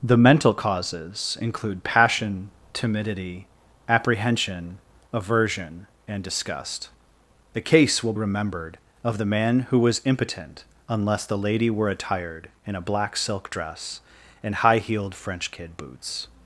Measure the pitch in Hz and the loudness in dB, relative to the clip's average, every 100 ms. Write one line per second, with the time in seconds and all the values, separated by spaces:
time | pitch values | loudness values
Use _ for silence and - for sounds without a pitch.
0 | 117 123 120 147 - 107 110 90 - 85 | 6 8 10 10 6 2 -2 -2 -4 -8
1 | 82 104 - - 113 - 110 92 - 117 | -10 -8 -8 -4 -6 -4 -6 -6 2 6
2 | 117 - 107 95 98 _ - - 117 107 | 6 4 -2 -6 -8 _ -12 -4 -2 -2
3 | 107 95 92 90 - _ _ _ - 117 | -4 -6 -8 -10 -16 _ _ _ 2 2
4 | 123 110 120 117 - 90 85 95 _ _ | 4 0 0 0 -2 -6 -10 -14 _ _
5 | _ 117 95 113 107 101 82 85 98 _ | _ -6 0 2 2 -2 -10 -14 -18 _
6 | - 101 92 - - 73 - - - _ | -10 -8 -6 -6 -6 -8 -8 -12 -14 _
7 | _ _ _ _ _ 113 - 160 135 - | _ _ _ _ _ -8 4 6 6 2
8 | 117 107 104 101 104 90 80 - _ _ | -2 -2 -2 0 -2 -4 -10 -16 _ _
9 | 117 110 104 107 113 123 127 127 120 110 | -4 -2 0 2 2 2 2 4 4 2
10 | 135 131 - - 78 80 - _ - 113 | 0 0 -2 -6 -14 -18 -20 _ -6 -2
11 | 104 104 - 101 101 110 117 107 104 95 | 0 0 -2 -4 -2 0 0 0 -2 -4
12 | - 98 87 80 - _ - 95 90 101 | -4 -4 -4 -14 -18 _ -10 -8 -4 -2
13 | 104 - - 101 - 92 80 82 - - | -2 -4 -6 -6 -6 -8 -8 -10 -14 -14
14 | _ - - _ 110 101 117 113 107 107 | _ -20 -20 _ -8 2 4 4 2 -4
15 | 98 95 - 90 - - 82 82 67 62 | -4 -8 -10 -8 -8 -10 -14 -14 -16 -14
16 | - - - - | -12 -12 -12 -20